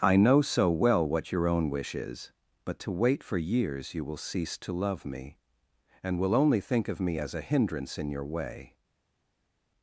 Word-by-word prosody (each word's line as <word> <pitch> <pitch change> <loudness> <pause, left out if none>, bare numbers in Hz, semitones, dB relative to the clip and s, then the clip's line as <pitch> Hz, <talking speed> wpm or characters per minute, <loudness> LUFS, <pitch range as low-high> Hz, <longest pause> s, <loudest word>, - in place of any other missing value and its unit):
'I 95 +1 +6
know 125 +9 +8
so 95 -10 +3
well 85 -1 +4
what 80 +2 -2
your 85 -2 +1
own 85 -2 +1
wish 70 0 -4
is. - - -8 0.3
But - - -6
to - - -5
wait 125 +9 +2
for 95 - -3
years 85 - -2
you - - -4
will 75 - -7
cease 85 +4 -4
to 95 - -7
love 95 0 -3
me, 65 +1 -9 0.7
and 90 -2 -2
will 95 +2 +1
only 140 -2 +5
think 115 +3 -1
of - - -4
me 85 -4 -1
as - - -5
a - - -4
hindrance 105 - -1
in 75 - -3
your 70 -1 -5
way. 80 +1 -7
85 Hz, 195 wpm, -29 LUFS, 75-105 Hz, 0.7 s, know